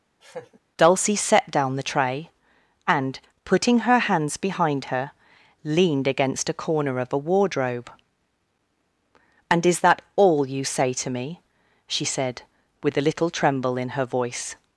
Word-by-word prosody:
Dulcie 185 +5 +5
set 210 +1 +3
down 135 -3 -1
the 135 - -4
tray, 140 +2 -2 0.5
and, 135 -2 0 0.2
putting 240 +6 +3
her 245 +2 +4
hands 165 -10 0
behind 170 -8 -2
her, 130 +2 -4 0.5
leaned 155 -3 +1
against 135 +2 -1
a - - -1
corner 150 -5 -2
of 125 +1 -6
a - - +1
wardrobe. 140 -7 -1 1.6
"And 170 0 +3
is 175 -2 +4
that 175 -2 +5
all 165 -8 +5
you 135 0 -6
say 130 -2 0
to 135 - -4
me!" 135 +10 -8 0.4
she 150 - -2
said, 130 -4 -3 0.4
with 145 0 -2
a 145 - +1
little 160 +1 0
tremble 135 -7 0
in 125 0 -5
her 130 0 -3
voice. 120 0 -4
145 Hz, 140 wpm, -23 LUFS, 130-175 Hz, 1.6 s, Dulcie